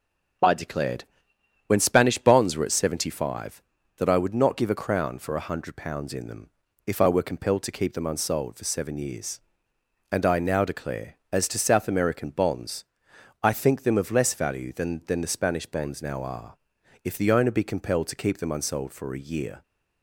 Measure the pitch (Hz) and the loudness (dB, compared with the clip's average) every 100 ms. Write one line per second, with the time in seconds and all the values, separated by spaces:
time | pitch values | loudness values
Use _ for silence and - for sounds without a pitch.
0 | _ _ _ _ 180 - - - 69 62 | _ _ _ _ 2 2 -2 -2 -2 -4
1 | - _ _ _ _ _ _ 104 - 123 | -12 _ _ _ _ _ _ 2 6 6
2 | 123 - - 127 101 78 76 - 92 82 | 6 6 8 8 6 -2 -2 0 0 0
3 | 87 - 71 58 53 - _ _ _ _ | -6 -4 -4 -4 -10 -16 _ _ _ _
4 | 90 90 92 113 135 - 110 107 - 98 | 2 2 2 2 0 2 -2 -2 0 -2
5 | 71 64 - 78 - 85 82 - 82 73 | -2 -6 -6 -6 -4 -6 -6 -10 -8 -6
6 | 71 67 58 55 52 _ _ _ - 101 | -6 -8 -10 -12 -16 _ _ _ -6 4
7 | 95 87 - 85 101 98 - - 95 - | 6 4 0 -4 0 0 -2 -4 -4 -2
8 | 82 78 - 80 64 - - - 76 73 | -4 -4 -2 -2 -4 -8 -6 -6 -4 -6
9 | 71 58 - - _ _ _ _ _ _ | -6 -8 -10 -12 _ _ _ _ _ _
10 | _ 98 92 87 87 95 95 - - 57 | _ 0 2 2 2 2 0 -2 -6 -8
11 | 55 _ _ 95 - - - 110 - 95 | -10 _ _ -2 -2 -2 4 2 4 0
12 | 87 80 73 73 92 62 58 - _ _ | 0 -2 -6 0 0 0 -8 -12 _ _
13 | _ - - _ 107 107 135 135 123 110 | _ -20 -20 _ 0 4 2 2 2 0
14 | 92 117 123 - 78 67 64 - 85 82 | 2 0 0 0 -4 -4 -8 -6 -4 -6
15 | - 87 82 - 92 82 - 82 73 71 | -4 -4 -2 -2 -2 -2 -4 -6 -6 -6
16 | 73 67 65 62 57 - _ _ _ _ | -8 -6 -6 -10 -14 -20 _ _ _ _
17 | 95 - 104 113 123 113 101 95 - 87 | -10 0 4 4 4 0 -2 -6 0 0
18 | 80 - 104 95 82 76 - 73 67 - | 0 -2 -2 -2 -4 -4 -4 -4 -6 -10
19 | 69 65 69 80 60 50 _ _ _ _ | -8 -8 -6 -6 -6 -10 _ _ _ _